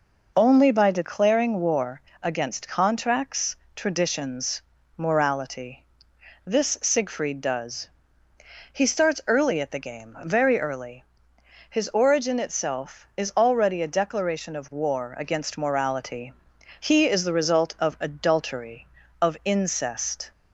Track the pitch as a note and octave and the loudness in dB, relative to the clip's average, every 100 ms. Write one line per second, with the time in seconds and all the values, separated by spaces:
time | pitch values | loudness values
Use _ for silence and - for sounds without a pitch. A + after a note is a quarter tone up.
0 | _ _ _ - A#3 C4+ C#4 A3 G3+ F3+ | _ _ _ 4 6 8 6 6 4 2
1 | E3 - G#3 A3+ A#3 G3+ E3+ D3+ B2 C3 | -4 2 4 4 2 0 0 0 -2 -8
2 | _ _ E3+ D#3+ C3+ - - - F#3+ A3+ | _ _ -6 -2 -4 -6 -6 2 2 2
3 | A#3+ F3 - - - - _ - G#3 E3+ | 0 -2 -2 -6 -6 -8 _ -6 -4 0
4 | F3 - C#3 B2+ - - _ _ _ - | 0 -2 -6 -6 -6 -8 _ _ _ -6
5 | E3 D#3 D3 C#3 C3 - B2 C3 _ _ | 0 2 2 0 -6 -10 -14 -16 _ _
6 | _ _ - - - B3 C#4+ - - G#3+ | _ _ -20 -20 -2 0 0 -2 0 0
7 | G3 - D3+ C#3 C3+ B2+ A#2 - - _ | -2 -4 -6 -2 -2 -4 -6 -12 -14 _
8 | _ _ _ _ - - - - C4 - | _ _ _ _ -20 -20 -18 -2 0 4
9 | D#4+ D4 - B3 D4 E3 C#3+ C#3+ C3 A#2 | 2 2 0 2 2 0 -4 -8 -10 -14
10 | A2 - E3 G#3+ C4+ A#3+ D3+ C3+ B2 B2 | -16 -14 -2 2 2 2 -2 -6 -10 -16
11 | _ _ _ _ _ - - A3 G#3 G#3+ | _ _ _ _ _ -20 -8 -6 -2 2
12 | C4 D4 B3 B3 A3 - D#3 C3 C#3 - | 4 4 0 -4 -4 -4 -4 -4 -8 -16
13 | _ - G3+ - A#3+ A#3+ G3+ F3+ D#3+ F#3 | _ -8 -2 2 4 4 2 0 -2 -2
14 | G3+ A3 F3+ D#3+ - D3+ C#3 C#3+ D3+ C3 | 0 -2 -2 -4 -6 -10 -10 -4 -2 -2
15 | B2 C3 D3+ D#3+ D3+ - D3 C#3 C3+ C3 | -4 -10 -4 -4 -4 -4 -2 0 0 -2
16 | - B2 B2 - _ _ - - - D4+ | -6 -12 -12 -18 _ _ -20 -14 2 4
17 | D#4 G3 F3+ E3 D#3+ E3 E3 - D#3+ - | 4 2 0 0 2 2 2 0 -2 -2
18 | D#3+ D3 E3+ D#3+ - B2+ A#2 A2+ - - | -8 -2 2 2 0 -10 -12 -16 -20 -20
19 | _ _ E3 D#3 G3 G3+ F#3+ - B2+ A2+ | _ _ 0 0 -2 0 0 -2 -4 -4
20 | - - - _ _ | -8 -8 -14 _ _